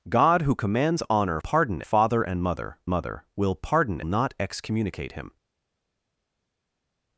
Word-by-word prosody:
"God, 170 +1 +6
who 140 -4 +1
commands 135 +11 0
honor 100 -7 +2
pardon 75 - 0
father 110 +2 +3
and 90 -3 -4
mother 90 -1 -4
mother, - - -4
will 95 -2 0
pardon - - 0
not 110 +11 -1
excommunicate 105 0 -4
him! - - -13
110 Hz, 115 wpm, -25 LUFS, 95-125 Hz, -, God